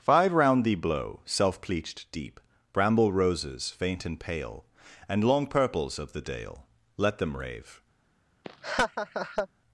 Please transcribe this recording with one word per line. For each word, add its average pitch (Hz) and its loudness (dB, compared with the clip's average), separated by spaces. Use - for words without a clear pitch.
Five 175 6
Round 135 6
thee 107 2
blow, 69 -2
self - 0
pleached - -6
deep, 73 -10
Bramble 107 4
roses, 82 0
faint 92 -4
and 82 -8
pale, 71 -8
And 104 0
long 139 2
purples 120 -2
of 71 -10
the 76 -8
dale. 57 -10
Let 104 0
them 76 -4
rave. 64 -12